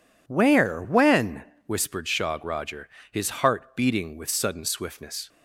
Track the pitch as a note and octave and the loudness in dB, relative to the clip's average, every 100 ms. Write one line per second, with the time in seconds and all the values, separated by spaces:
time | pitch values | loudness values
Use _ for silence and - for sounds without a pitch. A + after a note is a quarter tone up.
0 | _ _ _ C3+ B3+ C#4+ A2 E2 F#2+ G#3 | _ _ _ 2 6 6 4 -2 2 4
1 | D4 G#3 G#2 D2 - _ - G#2 - F#2 | 6 4 2 -6 -16 _ -4 -4 -2 -6
2 | D#2 - E2+ D#2 E2+ D#2 D2 D2 C#2 - | -4 -2 -2 -2 -4 -6 -6 -12 -16 -20
3 | - G#2+ G2+ - C3+ A2 - - B2+ A2 | -8 -6 -4 2 2 2 -6 0 0 0
4 | E2 D#2 E2 - G#2 E2 D#2+ - F2 - | -4 -10 -6 -2 -4 -4 -8 -6 -8 -10
5 | D2 - - _ | -14 -12 -14 _